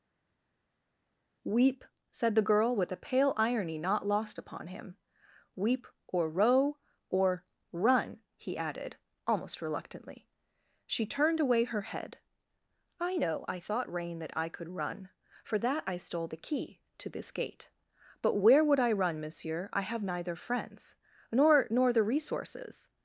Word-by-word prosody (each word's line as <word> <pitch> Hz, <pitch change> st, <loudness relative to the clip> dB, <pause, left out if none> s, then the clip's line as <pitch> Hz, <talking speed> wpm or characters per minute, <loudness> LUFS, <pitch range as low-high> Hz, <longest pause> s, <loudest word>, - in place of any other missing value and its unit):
"Weep?" 250 Hz, +4 st, +3 dB, 0.3 s
said 230 Hz, -2 st, +2 dB
the 220 Hz, -, +6 dB
girl 220 Hz, +3 st, +3 dB
with 185 Hz, -1 st, 0 dB
a 185 Hz, -, -7 dB
pale 270 Hz, +1 st, +3 dB
irony 220 Hz, -8 st, 0 dB
not 195 Hz, +6 st, 0 dB
lost 210 Hz, +1 st, 0 dB
upon -, -, -10 dB
him. 185 Hz, 0 st, -11 dB, 0.6 s
"Weep 235 Hz, +6 st, 0 dB, 0.2 s
or 170 Hz, -3 st, 0 dB
row. 255 Hz, -, +4 dB, 0.3 s
Or 185 Hz, -1 st, +1 dB, 0.3 s
run," 230 Hz, +9 st, +2 dB, 0.2 s
he -, -, -7 dB
added, -, -, -5 dB, 0.3 s
almost -, -, -1 dB
reluctantly. -, -, -7 dB, 0.6 s
She 225 Hz, -, 0 dB
turned 310 Hz, +5 st, +2 dB
away 245 Hz, -5 st, +4 dB
her 225 Hz, -4 st, -3 dB
head. -, -, -8 dB, 0.8 s
"I 355 Hz, +1 st, -1 dB
know, 165 Hz, -, -1 dB
I 185 Hz, -, -3 dB
thought 210 Hz, +4 st, -3 dB
rain 170 Hz, -1 st, -5 dB
that 160 Hz, -1 st, -9 dB
I 160 Hz, +1 st, 0 dB
could 170 Hz, 0 st, -10 dB
run. 185 Hz, +1 st, -6 dB, 0.3 s
For 215 Hz, -, -1 dB
that 265 Hz, +7 st, 0 dB
I 185 Hz, -2 st, -2 dB
stole 170 Hz, -2 st, -1 dB
the 160 Hz, -, -9 dB
key 290 Hz, -, -5 dB, 0.2 s
to -, -, -7 dB
this -, -, -5 dB
gate. -, -, -6 dB, 0.5 s
But -, -, +2 dB
where 230 Hz, +9 st, +8 dB
would 290 Hz, -2 st, +4 dB
I 240 Hz, -3 st, +4 dB
run, 180 Hz, -6 st, 0 dB
monsieur? 160 Hz, +4 st, -4 dB
I 200 Hz, -, +1 dB
have 220 Hz, +3 st, -4 dB
neither 175 Hz, -2 st, -3 dB
friends, 245 Hz, +8 st, -4 dB, 0.3 s
nor 285 Hz, +2 st, +6 dB
nor 250 Hz, +1 st, +4 dB
the 230 Hz, -2 st, +4 dB
resources... 300 Hz, -, -1 dB
210 Hz, 150 wpm, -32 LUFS, 180-250 Hz, 0.8 s, where